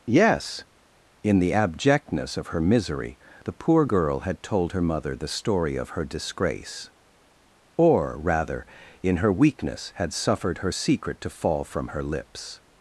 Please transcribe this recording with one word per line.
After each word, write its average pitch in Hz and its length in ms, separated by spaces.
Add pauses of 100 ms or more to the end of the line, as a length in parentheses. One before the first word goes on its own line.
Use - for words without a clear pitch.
Yes. 147 560 (600)
In 101 140
the 90 140
abjectness 90 840
of 80 120
her 85 140
misery 80 580 (260)
the 98 80
poor 160 320
girl 82 380
had 90 200
told 90 300
her 92 100
mother 76 360
the 73 100
story 82 480
of 64 160
her 82 140
disgrace; - 840 (880)
or, 92 400
rather, 78 480 (380)
in 90 140
her 98 160
weakness - 640
had 85 160
suffered 98 460
her 90 120
secret 87 520
to - 100
fall 73 340
from 69 240
her 71 140
lips. - 580 (200)